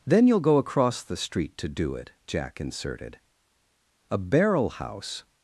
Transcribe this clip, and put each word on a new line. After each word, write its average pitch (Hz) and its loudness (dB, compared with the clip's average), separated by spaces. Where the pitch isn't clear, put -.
"Then 208 6
you'll 233 6
go 151 4
across 123 0
the 87 -8
street - -4
to 87 -6
do 73 -4
it," 62 -12
Jack 69 -6
inserted. 62 -10
"a 110 -2
barrel 131 2
house." - -12